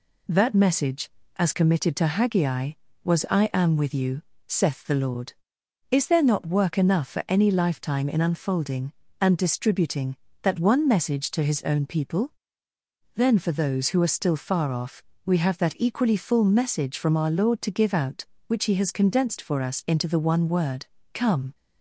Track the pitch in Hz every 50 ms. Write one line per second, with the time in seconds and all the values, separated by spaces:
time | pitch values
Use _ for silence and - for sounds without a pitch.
0 | _ _ _ _ _ - 165 180 220 262 220 196 202 185 165 - 147 135 135 -
1 | - - _ - - _ _ - 175 160 - - 165 160 165 160 - 180 143 -
2 | 170 156 156 185 240 240 - 196 151 135 127 127 131 143 156 _ - - - _
3 | _ 180 170 160 - - 196 196 214 214 - 185 180 165 160 147 151 139 - 135
4 | 131 127 131 151 _ - - - _ - - - 196 156 139 - - - 147 139
5 | 135 131 123 120 123 - - _ _ _ _ _ _ _ _ _ _ _ - 277
6 | - - 339 339 302 254 220 - - 160 175 202 196 175 - 190 185 185 196 170
7 | 139 - - 165 - - 185 196 208 208 190 180 175 175 165 - - - 143 139
8 | 139 143 160 160 165 170 170 - - - 185 175 147 139 135 127 131 139 _ -
9 | - - - _ 196 190 185 - 185 165 - - - 220 190 196 170 - - 143
10 | 135 131 135 _ - - - _ - 196 185 165 165 196 240 285 311 285 233 175
11 | - - 143 139 - - - 160 147 143 151 - - 156 147 147 143 - - 160
12 | 139 _ - 175 247 294 _ _ _ _ _ _ _ _ _ _ _ _ _ _
13 | _ _ _ - 240 262 240 185 - 175 147 156 156 139 135 131 131 - - 180
14 | 170 165 - - - 185 165 147 - - 190 175 156 139 127 123 123 123 - -
15 | _ - - _ _ - 185 170 160 190 180 _ 180 160 - - 233 247 - -
16 | 254 226 220 185 - - 240 233 214 196 196 226 254 247 - - 143 131 - -
17 | - 160 156 160 156 156 160 175 208 226 240 - - 214 180 - 214 202 196 165
18 | 139 131 147 - - _ - - _ _ 226 226 - - 196 180 202 175 - -
19 | 196 196 196 254 269 233 - - - - 147 135 131 127 131 - - - 165 151
20 | - 156 175 160 151 160 165 165 170 165 170 175 160 139 131 131 - _ _ -
21 | _ _ _ - 247 233 180 135 131 131 - _ _ _ _ _